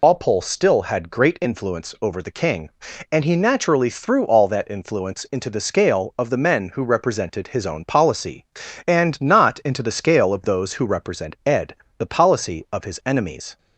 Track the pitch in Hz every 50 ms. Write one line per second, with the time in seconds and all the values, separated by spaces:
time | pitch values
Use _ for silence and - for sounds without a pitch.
0 | - 156 175 - - 131 107 90 - - - - 180 196 156 104 92 - 110 95
1 | 82 82 - 113 127 156 175 - - 120 110 - 104 95 87 82 82 - - _
2 | 110 104 82 92 87 - _ - - 165 117 85 78 - _ _ - - - -
3 | - _ - 160 139 160 175 170 196 233 269 - - - 156 135 127 120 - -
4 | - - 254 277 226 - 113 110 104 95 104 101 - - 104 98 90 - 110 101
5 | 92 95 95 - - - - 127 - 123 104 104 - - - 190 208 170 110 95
6 | 95 110 _ - 123 117 127 123 143 180 165 113 95 92 - 139 131 117 120 110
7 | - 127 107 107 95 85 - 107 92 - - 127 92 90 76 78 85 - - 147
8 | 160 156 113 - - 87 67 62 _ _ _ - - - - - - - 175 170
9 | 175 165 147 - 135 139 190 220 160 110 - - _ 143 127 - 120 113 - -
10 | - 156 165 139 104 92 101 98 - 107 98 92 95 92 - - 135 101 98 85
11 | _ - 87 - 85 78 - _ _ 143 147 107 87 - - _ _ _ _ _
12 | - - - - 165 190 170 - - - 87 78 - _ - 95 - 104 90 -
13 | _ 131 139 131 104 82 69 65 - - - _ _ _ _